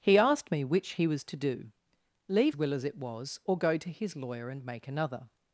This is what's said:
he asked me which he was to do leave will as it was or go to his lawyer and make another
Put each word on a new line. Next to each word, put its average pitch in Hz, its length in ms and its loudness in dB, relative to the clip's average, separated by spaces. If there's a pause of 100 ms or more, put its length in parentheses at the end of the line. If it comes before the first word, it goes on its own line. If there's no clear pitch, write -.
he 196 160 8
asked 262 340 4
me 147 120 0
which 147 300 0
he 165 140 2
was 151 180 0
to - 120 -10
do 127 340 -4 (560)
leave 240 280 2
will 147 180 0
as 131 100 -2
it 143 140 -6
was 123 480 -8
or 185 120 2
go 165 200 2
to 175 120 -6
his 180 260 -6
lawyer 123 340 -6
and 135 160 -10
make 120 220 -10
another 131 420 -4 (240)